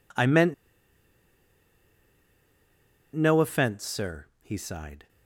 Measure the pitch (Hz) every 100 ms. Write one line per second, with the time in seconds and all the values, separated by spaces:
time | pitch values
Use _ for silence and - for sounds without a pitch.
0 | _ - 123 160 170 147 _ _ _ _
1 | _ _ _ _ _ _ _ _ _ _
2 | _ _ _ _ _ _ _ _ _ _
3 | _ 156 156 160 156 - 127 101 - -
4 | 98 78 - _ _ 101 - 85 78 73
5 | - _